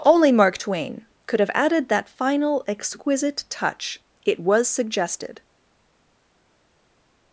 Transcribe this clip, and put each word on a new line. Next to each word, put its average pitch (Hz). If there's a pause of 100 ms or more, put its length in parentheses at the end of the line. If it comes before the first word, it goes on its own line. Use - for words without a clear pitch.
Only 311
Mark 202
Twain 165 (200)
could 220
have 202
added 302
that 202
final 285
exquisite 277
touch - (220)
"it -
was 208
suggested." - (1900)